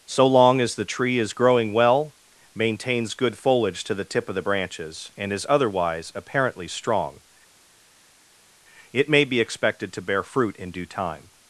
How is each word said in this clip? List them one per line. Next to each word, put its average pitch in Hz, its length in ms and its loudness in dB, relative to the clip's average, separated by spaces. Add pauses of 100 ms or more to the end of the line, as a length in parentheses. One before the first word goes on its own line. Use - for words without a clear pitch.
So 131 220 4
long 131 320 6
as 120 160 -2
the 107 100 -4
tree 123 340 -2
is 107 140 -2
growing 120 400 2
well, 123 420 2 (380)
maintains 113 600 -2
good 120 240 -2
foliage 117 480 0
to 110 100 -4
the 98 100 -6
tip - 220 -4
of 101 80 -8
the 95 60 -2
branches 90 760 -6
and 101 160 -6
is 101 160 -6
otherwise 92 680 0
apparently 107 500 -4
strong, 82 540 -4 (1700)
it 135 180 0
may 147 140 6
be 127 160 0
expected 110 540 -2
to - 80 -10
bear 98 220 -2
fruit 113 340 -4
in 90 140 -12
due 90 160 -10
time. 82 440 -8 (180)